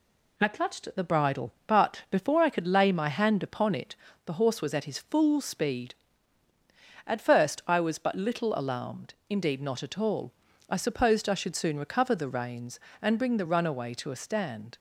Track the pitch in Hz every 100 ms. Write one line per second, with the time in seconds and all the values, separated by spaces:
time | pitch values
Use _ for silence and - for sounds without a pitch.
0 | _ _ _ _ 208 - 359 - - -
1 | 170 160 143 139 127 _ - 214 - -
2 | - 190 - 320 320 - 175 190 196 175
3 | 151 139 214 208 165 - 214 135 - -
4 | - _ - 160 226 220 147 151 143 135
5 | - 302 302 294 - - 151 127 123 -
6 | _ _ _ _ _ _ _ _ - -
7 | - 220 - 247 151 - - 175 165 151
8 | 160 180 202 233 226 - 135 123 120 123
9 | 127 - _ 202 170 135 139 123 143 -
10 | 220 170 123 _ _ _ - 190 - -
11 | 240 220 - 190 185 - 170 147 143 -
12 | 262 175 139 123 123 120 120 - - -
13 | 208 220 254 233 165 170 170 127 120 120
14 | 151 127 - 214 170 110 110 -